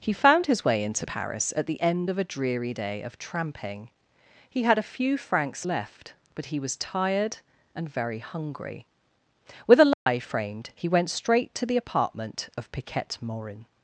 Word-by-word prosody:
He 215 - -1
found 290 - +7
his 250 -7 +2
way 105 -2 +3
into 105 +1 -2
Paris 110 -1 -2
at 155 - +1
the 160 -1 -4
end 175 +2 +1
of 190 0 -2
a - - +3
dreary 125 -7 -3
day 105 -3 -5
of 120 +2 -10
tramping. 120 -10 -7 0.6
He 255 - -3
had 230 -2 +5
a 215 - -3
few 265 +2 +1
francs - - -1
left - - -5 0.2
but - - -8
he 150 - -4
was 135 -2 -3
tired 195 - -1 0.4
and 165 -1 -5
very 120 -5 -4
hungry. 150 +4 -9 0.8
With 240 - +12
a 310 - +12
lie 130 - +2
framed 110 -2 -6
he 170 - -4
went 175 -1 +3
straight 230 +7 +1
to 245 - -2
the 245 0 +1
apartment 110 - -2
of - - -9
Piquette - - -6
Morin. 110 -1 -9
155 Hz, 180 wpm, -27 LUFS, -, 0.8 s, With